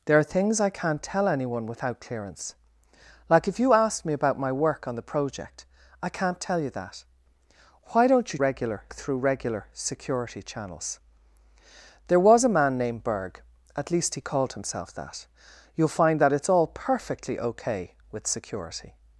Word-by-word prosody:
There 150 -1 +6
are 150 0 +4
things 205 +4 +2
I 200 -2 +2
can't 155 -6 -3
tell 200 +1 0
anyone 125 - -2
without 120 +1 -6
clearance. 105 - -9 0.7
Like 165 +2 +6
if 200 +2 -3
you 255 +1 +5
asked 220 0 +4
me 155 -3 -2
about 140 -2 +1
my 135 -1 -1
work 150 +1 0
on 125 - -5
the 115 - -10
Project 140 - -5 0.3
I 180 - -3
can't 180 -1 -3
tell 180 -2 -2
you 140 -5 -4
that. 95 - -11 0.9
Why 235 +2 +7
don't 255 -3 +3
you - - -6
regular 120 -6 -1
through 135 -2 -5
regular 120 - -1
Security 110 - -5
channels? 100 - -8 1.1
There 180 0 +6
was 230 +6 +9
a 255 - +5
man 140 -8 +3
named 120 -3 -3
Berg 95 - -5 0.3
at 145 +3 -6
least 170 -2 +1
he 140 - -8
called 135 -3 -2
himself 100 - -7
that. - - -11 0.5
You'll 160 +1 +1
find 160 -3 +4
that 140 -1 +6
it's 145 +6 0
all 170 -4 +6
perfectly 260 +6 -4
okay 110 -5 -5 0.2
with - - -11
Security." - - -5
140 Hz, 170 wpm, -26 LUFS, 120-180 Hz, 1.1 s, was